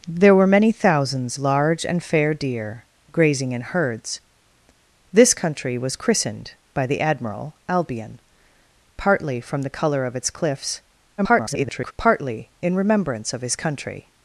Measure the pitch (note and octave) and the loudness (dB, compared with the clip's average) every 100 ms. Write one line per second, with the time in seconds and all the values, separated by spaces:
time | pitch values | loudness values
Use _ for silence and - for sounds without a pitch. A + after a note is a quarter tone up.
0 | - E3+ G3+ F#3+ F#3+ G3 A3 - G3 D3+ | -8 4 6 8 6 6 4 4 2 2
1 | C3+ C3+ B2 C#3 C#3 C#3 D3+ E3 - F3 | 0 -4 -6 -2 0 2 2 0 -2 -4
2 | - D#3+ D3+ D#3 C#3 A#2+ G#2+ A#2 _ _ | 0 0 2 -2 -4 -4 -6 -10 _ _
3 | _ - D#3 C3+ C3 B2 A#2+ F3+ C#3 A2 | _ 2 2 2 -2 -6 -4 -2 -2 -4
4 | - - _ _ _ _ _ _ _ _ | -10 -14 _ _ _ _ _ _ _ _
5 | _ F#3 E3 - E3+ C#3+ C3 B2 B2+ - | _ 6 6 4 -2 -4 -6 -4 -4 -2
6 | - G#3 A#2+ A2 A2+ - _ C#3+ B2+ C#3 | 0 0 -2 -8 -16 -20 _ -4 -2 0
7 | D3+ C#3 A#2+ G#2 C3+ _ - F3+ D#3+ A#2 | 0 0 -4 -8 -10 _ -2 -2 -2 -8
8 | A2 A#2+ _ _ _ _ _ _ _ - | -10 -18 _ _ _ _ _ _ _ -4
9 | G3+ G3 D3+ A#2+ - C#3+ C3+ - D#3 C#3+ | 2 2 0 -6 -6 -6 -6 -2 -2 0
10 | B2+ B2+ - - E3 C3+ - - _ _ | -2 -4 -8 -4 -4 -2 -8 -10 _ _
11 | _ - G3 A#3+ A2+ - C#3 - B2+ - | _ -4 2 2 2 -4 -4 -6 -10 0
12 | A3+ A3 C#3 A2+ A#2 _ F3 F#3 G3 G#3+ | 2 2 -2 -8 -12 _ -2 0 2 2
13 | D3+ A2+ G#2+ A#2+ B2 - E3 C#3+ - F#2+ | 0 -6 -6 -8 -6 -4 -4 -6 -8 -12
14 | _ _ | _ _